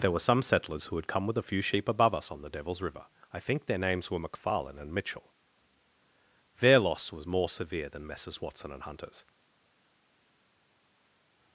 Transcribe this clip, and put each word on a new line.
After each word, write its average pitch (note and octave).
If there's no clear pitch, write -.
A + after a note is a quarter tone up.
There F#2
were -
some B2+
settlers E2
who -
had D#2+
come G2
with A2+
a A#2
few F#2+
sheep G2+
above A2+
us D2+
on D2
the D2
Devil's D#2+
River. D#2
I F2+
think C#3
their G#2
names F#2
were F2+
McFarlane D#2+
and D2
Mitchell; -
their B2+
loss F2
was D#2+
more F2+
severe D#2
than D2
Messrs -
Watson D2+
and C2
Hunter's. -